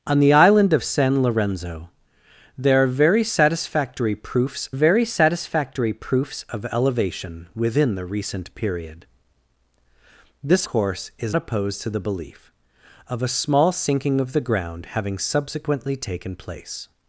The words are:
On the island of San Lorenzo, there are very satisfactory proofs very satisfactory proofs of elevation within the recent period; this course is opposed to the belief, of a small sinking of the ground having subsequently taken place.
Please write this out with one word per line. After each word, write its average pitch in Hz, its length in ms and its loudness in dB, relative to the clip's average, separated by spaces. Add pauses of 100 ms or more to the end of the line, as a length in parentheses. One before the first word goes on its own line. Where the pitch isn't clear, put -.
On 143 120 2
the 143 140 8
island 190 400 8
of 135 100 2
San 135 380 2
Lorenzo, 98 680 -2 (640)
there 135 240 4
are 135 60 4
very 151 360 4
satisfactory 151 920 0
proofs - 540 -4
very 170 340 4
satisfactory 156 880 0
proofs - 560 -2
of 110 220 -8
elevation 101 840 -2
within 117 420 0
the 92 100 -6
recent 95 480 -6
period; 85 520 -6 (1400)
this 160 240 2
course 101 560 -2
is 113 160 -4
opposed 101 460 -4
to - 80 -6
the 104 100 -4
belief, 90 520 -8 (580)
of 120 140 -6
a 123 60 -2
small 147 440 2
sinking 139 480 -2
of 131 120 -6
the 151 80 0
ground 87 460 -4
having 101 300 -4
subsequently 139 800 -4
taken 92 380 -8
place. - 540 -14 (200)